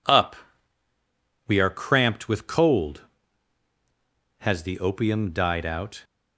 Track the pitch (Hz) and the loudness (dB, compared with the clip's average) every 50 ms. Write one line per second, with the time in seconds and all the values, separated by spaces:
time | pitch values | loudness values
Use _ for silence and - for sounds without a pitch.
0 | _ - 139 123 - - - - - _ _ _ _ _ _ _ _ _ _ _ | _ 4 4 4 4 2 -10 -20 -20 _ _ _ _ _ _ _ _ _ _ _
1 | _ _ _ _ _ _ _ _ _ - 107 98 95 95 - - - - 139 131 | _ _ _ _ _ _ _ _ _ 0 2 2 2 2 0 -6 0 2 2 4
2 | 123 117 107 - - - 110 - - - - - 165 165 139 98 80 73 73 - | 4 2 0 -4 -4 -4 -4 -4 -4 -4 2 2 4 4 4 2 0 -4 -10 -14
3 | - _ _ _ _ _ _ _ _ _ _ _ _ _ _ _ _ _ _ _ | -20 _ _ _ _ _ _ _ _ _ _ _ _ _ _ _ _ _ _ _
4 | _ _ _ _ _ _ _ _ - 113 98 82 82 92 90 - 90 95 98 - | _ _ _ _ _ _ _ _ -2 -2 -2 -2 -4 -8 -8 -2 -4 -4 -2 0
5 | 117 107 107 107 107 92 80 95 90 87 85 85 80 82 80 82 95 104 - - | -2 -2 0 -2 -4 -4 -2 -2 -2 0 -2 -4 -4 -6 -6 -6 -8 -10 -12 -20
6 | - _ _ _ _ _ _ | -20 _ _ _ _ _ _